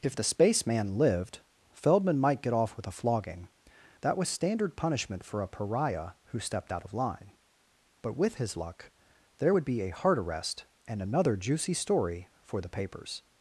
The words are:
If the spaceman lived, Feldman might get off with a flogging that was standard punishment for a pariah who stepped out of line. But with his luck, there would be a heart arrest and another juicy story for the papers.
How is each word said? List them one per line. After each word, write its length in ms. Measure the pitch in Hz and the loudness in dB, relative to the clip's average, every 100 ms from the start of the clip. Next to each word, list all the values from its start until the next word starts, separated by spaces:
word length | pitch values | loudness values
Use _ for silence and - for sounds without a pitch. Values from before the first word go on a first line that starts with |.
If 140 | 139 | -2
the 80 | - | -2
spaceman 720 | 143 - 196 226 - 113 101 98 | -2 6 6 6 2 0 0 4
lived, 420 | 143 87 92 - _ _ _ | 4 4 -2 -12 _ _ _
Feldman 480 | - 143 190 190 143 | 0 4 6 4 4
might 220 | 139 139 | 4 2
get 120 | 127 | 2
off 220 | 113 110 | 2 0
with 120 | - 104 | -2 -10
a 40 | |
flogging 580 | - 120 117 95 87 90 _ - - - _ | -2 0 0 -2 -12 -16 _ -20 -20 -20 _
that 160 | - - | -2 0
was 100 | 175 | -2
standard 480 | - 170 220 202 | 0 -2 0 -2
punishment 480 | - 165 135 - 95 | -2 -2 -2 -4 -8
for 200 | - 104 | -6 -4
a 40 | 95 | -4
pariah 680 | - 101 117 147 82 87 - | -6 -4 -2 -2 -2 -6 -12
who 140 | _ 117 | _ -8
stepped 340 | - 101 - | -4 -6 -4
out 140 | 87 90 | -8 -6
of 80 | |
line. 380 | 104 127 - - _ _ _ _ _ _ _ | -4 -2 -4 -14 _ _ _ _ _ _ _
But 140 | 113 123 | -8 -2
with 200 | 202 - | -2 0
his 200 | 113 87 | -6 -4
luck, 360 | 82 - - _ _ _ _ _ | -8 -10 -20 _ _ _ _ _
there 160 | 151 | 4
would 140 | 196 | 4
be 160 | 135 120 | 2 -2
a 80 | 95 | -2
heart 300 | 82 185 151 | 2 2 2
arrest 460 | 85 80 - - - _ - | 0 -4 -6 -10 -14 _ -8
and 140 | 110 | -4
another 340 | 95 143 156 | 0 2 2
juicy 380 | 98 98 156 - | 2 0 -2 -2
story 540 | 175 - 196 90 87 92 _ | -4 0 0 0 -4 -12 _
for 180 | - 104 | -8 -6
the 80 | 90 | -6
papers. 540 | - 98 - - - _ _ | -6 -6 -8 -12 -14 _ _